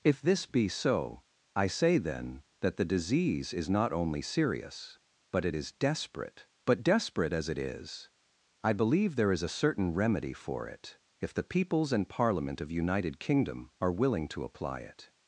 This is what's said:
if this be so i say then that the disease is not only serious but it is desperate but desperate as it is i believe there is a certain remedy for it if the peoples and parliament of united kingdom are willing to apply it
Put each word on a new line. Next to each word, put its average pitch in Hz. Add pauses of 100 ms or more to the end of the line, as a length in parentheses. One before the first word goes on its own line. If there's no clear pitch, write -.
if 147
this 180
be 117
so 82 (340)
i 98
say 170
then 65 (180)
that 95
the 101
disease 90
is 82
not 107
only 80
serious - (340)
but 90
it 80
is 76
desperate - (180)
but 113
desperate 131
as 80
it 73
is 64 (540)
i 110
believe 143
there 104
is 85
a 82
certain 101
remedy 92
for 60
it - (240)
if -
the 87
peoples 160
and 107
parliament 82
of 76
united 85
kingdom 67 (100)
are 92
willing 90
to 67
apply 65
it - (160)